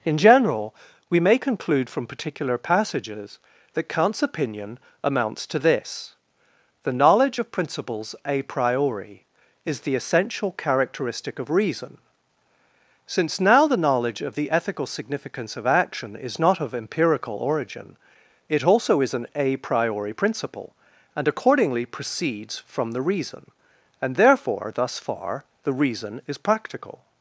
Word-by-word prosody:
In 155 -2 +1
general, 215 - +6 0.4
we 175 - +4
may 195 +7 +6
conclude 170 - -1
from 120 - -6
particular 140 -2 -4
passages 120 - -2 0.4
that - - -4
Kant's 195 - 0
opinion 115 - -4 0.2
amounts 125 -6 -1
to - - -3
this: - - 0 0.7
the - - -1
knowledge 240 - +5
of 235 - -4
principles 115 - -5
a 140 -1 -1
priori 125 -7 -2 0.4
is - - -4
the 135 -2 -1
essential 185 - 0
characteristic 130 - -2
of - - -7
reason: - - -1 1.1
since 180 +1 -1
now 250 +11 +8
the 255 - +1
knowledge 120 -7 +1
of - - -6
the 150 0 -3
ethical 170 +4 -1
significance 135 -5 -8
of - - -7
action 105 - +1
is 120 +3 -9
not 170 +1 +4
of 140 -6 -5
empirical 125 0 0
origin, 145 +6 -4 0.5
it 150 -1 +2
also 190 -4 +4
is 130 - 0
an 120 - -4
a 135 -2 0
priori 105 -4 -2
principle, 210 - -4 0.4
and - - -4
accordingly 155 - +3
proceeds 105 +1 -5
from 115 - -4
the 125 +2 -4
reason, 170 -2 -3 0.6
and 130 0 -2
therefore 255 +6 +4
thus - - -2
far - - -7 0.2
the 140 - -1
reason 125 -4 -2
is 145 -2 -6
practical. 220 - -3
140 Hz, 135 wpm, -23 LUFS, 120-185 Hz, 1.1 s, now